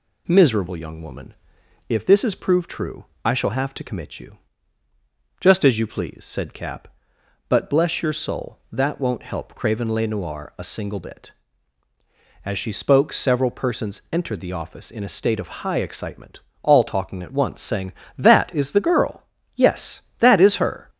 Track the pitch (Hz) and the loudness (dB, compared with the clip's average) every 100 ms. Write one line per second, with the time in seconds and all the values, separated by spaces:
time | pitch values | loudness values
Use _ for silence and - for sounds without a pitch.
0 | _ _ - 185 160 107 87 87 80 80 | _ _ 2 6 6 4 -2 -6 -8 -10
1 | 80 65 67 - _ _ _ _ _ 110 | -10 -12 -16 -20 _ _ _ _ _ -2
2 | - 202 240 - - 180 170 - 82 - | 4 4 4 -4 0 0 0 -6 -6 -6
3 | - _ 110 127 104 123 139 - 143 95 | -18 _ -2 0 -2 -2 -6 -8 -8 -8
4 | 73 - 52 - _ _ _ _ _ _ | -8 -14 -18 -20 _ _ _ _ _ _
5 | _ _ _ _ 185 185 143 110 110 - | _ _ _ _ 4 6 4 2 -4 -4
6 | 85 - - - 82 - 82 - - _ | -6 -8 -8 -6 -6 -8 -8 -8 -14 _
7 | _ _ _ _ _ 123 - 147 170 - | _ _ _ _ _ 0 2 0 0 -2
8 | 156 147 - 78 - - _ 117 143 - | -4 -4 -6 -6 -8 -16 _ -2 -2 -2
9 | 127 123 - 92 - - 113 110 113 110 | -4 -4 -6 -8 -8 -4 -2 0 -2 -2
10 | 110 107 85 73 - - 87 - 104 95 | -2 -4 -6 -8 -12 -12 -8 -6 -6 -6
11 | 76 - - _ _ _ _ _ _ _ | -8 -16 -20 _ _ _ _ _ _ _
12 | _ _ _ _ 101 101 110 104 - 135 | _ _ _ _ -8 -6 -6 -6 4 4
13 | 156 - - 123 127 - 127 113 107 101 | 4 -2 0 0 0 -2 -6 -4 -8 -8
14 | _ 175 175 98 87 87 80 - - 113 | _ -4 -4 -8 -6 -6 -8 -10 -12 -8
15 | 98 - 123 110 87 - 190 156 92 - | -6 -4 -2 -2 -4 -6 -4 -2 -4 -6
16 | 82 - - - _ _ - 143 113 98 | -10 -10 -20 -20 _ _ 4 4 6 -2
17 | 92 92 90 135 110 - - 104 95 - | -4 -8 -4 -2 -2 -2 -4 -4 -4 -10
18 | - - 127 - - 156 139 208 269 349 | -20 2 6 6 4 -2 0 0 2 2
19 | - - _ _ _ - 247 - - - | 0 -4 _ _ _ 2 2 2 -8 -10
20 | _ _ - 190 196 - 104 - - | _ _ 4 8 6 6 -2 -4 -16